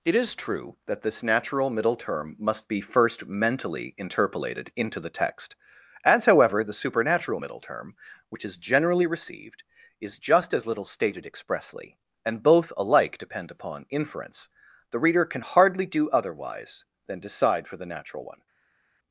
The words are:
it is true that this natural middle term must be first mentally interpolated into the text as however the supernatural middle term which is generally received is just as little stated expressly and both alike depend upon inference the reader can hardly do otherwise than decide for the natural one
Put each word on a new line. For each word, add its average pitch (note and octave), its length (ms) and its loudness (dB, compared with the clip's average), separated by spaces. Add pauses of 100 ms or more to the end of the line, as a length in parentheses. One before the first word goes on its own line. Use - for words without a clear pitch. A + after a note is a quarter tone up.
it E3+ 120 2
is A#3 180 2
true D2+ 440 -6 (100)
that G#2 160 -4
this A2 180 -2
natural A#2+ 480 2
middle A2+ 260 2
term D#2 440 -6
must G#2+ 280 0
be G2+ 140 -2
first - 460 2
mentally G2 720 -2
interpolated F2+ 760 -2
into A2 240 -4
the D#2+ 120 -8
text - 440 -4 (480)
as G#3 220 4
however A#2 380 8
the G#2 100 -6
supernatural B2+ 640 0
middle A#1 220 -10
term B1 380 -14 (320)
which - 160 -12
is F2+ 120 -6
generally E3 500 2
received - 580 -10 (340)
is G#2 180 -8
just E3+ 360 2
as B2+ 120 0
little A2 200 -4
stated F#2+ 420 -4
expressly - 720 -8 (260)
and A2+ 180 -4
both E3 340 6
alike G#2 400 2
depend F2+ 340 -10
upon D2+ 380 -12
inference - 580 -8 (440)
the A#2+ 80 -4
reader E3 260 2
can C3+ 160 -8
hardly F#3 480 4
do D3+ 240 0
otherwise C#2+ 720 -4 (220)
than F#2 120 -8
decide G2 480 0
for F#2+ 100 -14
the F2+ 100 -12
natural D2+ 360 -12
one - 200 -18 (680)